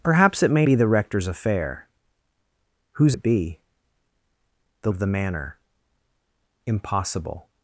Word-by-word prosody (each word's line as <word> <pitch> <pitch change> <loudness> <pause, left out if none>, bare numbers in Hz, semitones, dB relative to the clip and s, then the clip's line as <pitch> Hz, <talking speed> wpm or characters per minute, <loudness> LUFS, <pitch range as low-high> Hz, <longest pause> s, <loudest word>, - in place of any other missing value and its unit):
"Perhaps 185 +4 +5
it - - +4
may 155 0 +4
be 135 -3 +5
the 120 -2 +3
rector's 105 -3 0
affair." 95 -1 -4 1.1
"Whose 145 -5 +3
it 125 - -4
be?" 90 -9 -1 1.2
"The 110 - -1
of 105 -3 -1
the 100 - -1
manor." 95 -7 -4 1.1
"Impossible." 100 -5 -5
105 Hz, 120 wpm, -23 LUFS, 95-125 Hz, 1.2 s, Perhaps